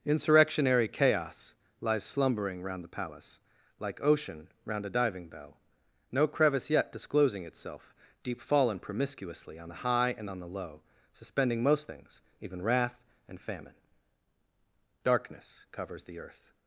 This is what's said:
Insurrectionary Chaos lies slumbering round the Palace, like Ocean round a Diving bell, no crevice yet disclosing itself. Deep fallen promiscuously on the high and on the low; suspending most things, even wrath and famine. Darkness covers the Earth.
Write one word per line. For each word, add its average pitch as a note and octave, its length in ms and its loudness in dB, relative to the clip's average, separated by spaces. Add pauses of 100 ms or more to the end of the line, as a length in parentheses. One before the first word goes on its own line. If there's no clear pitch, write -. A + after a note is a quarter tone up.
Insurrectionary D3+ 840 4
Chaos G2+ 640 0 (260)
lies A2 240 0
slumbering G#2 600 0
round F#2 200 -6
the E2 120 -16
Palace, D#2 440 -10 (380)
like G2+ 240 -6
Ocean A2+ 460 2 (180)
round G#2+ 180 -4
a G2+ 60 -4
Diving F#2 400 0
bell, D2+ 280 -14 (540)
no C#3 140 4
crevice D3 460 2
yet D3 200 2
disclosing A2+ 540 2
itself. - 480 -12 (300)
Deep B2 180 -4
fallen B2+ 380 2
promiscuously G2 800 -6
on E2 120 -10
the E2+ 140 -12
high B2 360 2
and G#2 120 -6
on F#2 100 -6
the F2 80 -8
low; F2 340 -8 (300)
suspending A#2+ 500 0
most C#3+ 280 2
things, - 340 -16 (180)
even F2+ 220 -8
wrath B2 420 0 (240)
and F#2 120 -14
famine. E2 340 -10 (1300)
Darkness - 680 -2
covers F2+ 340 -10
the E2+ 160 -12
Earth. - 320 -18 (160)